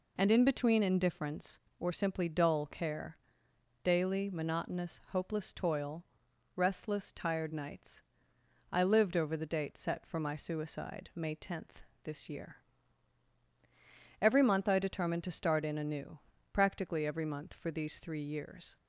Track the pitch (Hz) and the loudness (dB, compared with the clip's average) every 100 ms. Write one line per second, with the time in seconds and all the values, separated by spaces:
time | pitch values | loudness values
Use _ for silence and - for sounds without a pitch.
0 | _ - 196 226 247 262 240 220 196 185 | _ 0 4 6 6 4 4 4 4 4
1 | 175 - 147 160 - - _ _ 175 - | 2 0 -6 -6 -8 -12 _ _ -4 0
2 | 196 185 170 160 170 151 147 - 165 151 | -2 0 -2 4 4 4 -2 -4 -4 -4
3 | 147 - _ _ _ _ _ _ - 175 | -8 -12 _ _ _ _ _ _ 2 2
4 | 185 196 202 175 160 165 - 180 175 - | 2 0 -2 -2 0 -2 -2 -4 -6 -10
5 | - 185 180 214 - - 175 151 143 160 | -4 -4 -2 -4 -4 -2 0 0 -2 -8
6 | - _ _ _ _ - 185 190 - 202 | -14 _ _ _ _ 0 2 2 -2 -2
7 | - - 170 160 160 151 143 - - - | -4 -4 -2 0 -2 -4 -8 -10 -14 -16
8 | _ _ _ _ _ _ _ 180 185 220 | _ _ _ _ _ _ _ 2 6 6
9 | 196 170 151 156 156 156 147 - - - | 6 2 0 -2 -2 -2 -2 -4 -4 -4
10 | - 165 151 151 - 160 156 - - - | -4 -4 -2 -4 -4 -4 -4 -6 -8 -10
11 | - - 160 156 - 170 - - - _ | -12 -6 -6 -6 -6 -8 -8 -20 -20 _
12 | - 151 - 143 - - _ _ _ _ | -10 -8 -6 -8 -10 -18 _ _ _ _
13 | _ _ _ _ _ _ _ _ - - | _ _ _ _ _ _ _ _ -20 -20
14 | - _ 208 262 262 196 196 190 185 - | -20 _ 4 6 6 4 4 2 2 -2
15 | 170 170 175 - 170 156 151 151 147 147 | -2 -2 -2 -2 2 2 0 -4 -2 -4
16 | - - _ _ _ - 196 - 185 160 | -6 -16 _ _ _ 0 0 0 -4 -2
17 | 151 160 156 143 - - 170 156 151 - | -2 -2 -4 -4 -8 -8 -6 -4 -4 -6
18 | - 156 147 151 - 175 - - | -6 -6 -4 -6 -6 -12 -12 -12